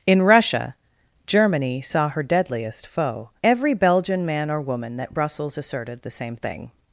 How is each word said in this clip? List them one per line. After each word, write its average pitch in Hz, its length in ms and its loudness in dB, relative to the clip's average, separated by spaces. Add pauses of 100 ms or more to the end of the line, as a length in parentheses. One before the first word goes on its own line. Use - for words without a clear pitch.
In 190 160 6
Russia, 190 500 4 (540)
Germany 151 520 2
saw 151 300 0
her 147 140 -4
deadliest 123 640 -2
foe. 113 420 -4 (140)
Every 247 320 2
Belgian 185 500 2
man 151 240 -2
or 151 100 -2
woman 120 380 -6
that 127 160 -8
Brussels 151 480 -4
asserted 120 440 -8
the - 80 -10
same 117 260 -8
thing. 117 340 -10 (220)